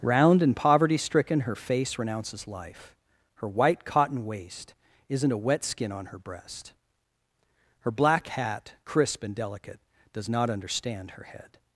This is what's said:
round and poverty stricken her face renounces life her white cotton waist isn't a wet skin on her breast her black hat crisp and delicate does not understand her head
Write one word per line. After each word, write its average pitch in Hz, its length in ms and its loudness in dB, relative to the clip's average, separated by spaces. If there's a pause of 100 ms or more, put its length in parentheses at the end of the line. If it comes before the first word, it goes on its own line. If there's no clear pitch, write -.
round 147 400 6
and 139 140 4
poverty 151 420 4
stricken 151 440 0
her 110 140 -6
face - 440 -4
renounces 110 480 -8
life 92 460 -14 (420)
her - 120 -8
white 127 380 2
cotton 139 400 0
waist 101 480 -12 (360)
isn't 135 220 0
a 117 60 -2
wet 123 260 0
skin - 280 -6
on 98 160 -10
her 101 100 -14
breast - 560 -16 (1080)
her 120 100 0
black 151 360 2
hat 110 460 -8 (120)
crisp - 380 0
and 104 120 -8
delicate 101 440 -10 (340)
does 107 140 -8
not 117 220 2
understand 98 600 -6
her - 120 -20
head - 340 -20 (180)